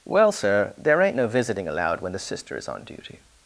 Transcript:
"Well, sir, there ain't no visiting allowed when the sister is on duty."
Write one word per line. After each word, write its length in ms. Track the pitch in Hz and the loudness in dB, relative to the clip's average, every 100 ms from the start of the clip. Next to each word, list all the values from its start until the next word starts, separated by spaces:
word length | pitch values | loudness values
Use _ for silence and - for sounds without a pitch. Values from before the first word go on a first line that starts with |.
"Well, 260 | - 190 220 | 2 4 4
sir, 440 | 202 101 101 98 - | 4 2 2 0 -2
there 240 | 151 156 | 2 4
ain't 140 | 196 - | 4 2
no 120 | 117 | 0
visiting 400 | 123 117 98 85 | 0 0 -4 -4
allowed 320 | 76 82 85 | -2 0 -2
when 120 | 90 | -4
the 60 | 92 | -8
sister 400 | - - - | -8 -10 -8
is 140 | 58 - | -10 -8
on 160 | 50 | -12
duty." 360 | - - - - _ _ | -14 -18 -18 -20 _ _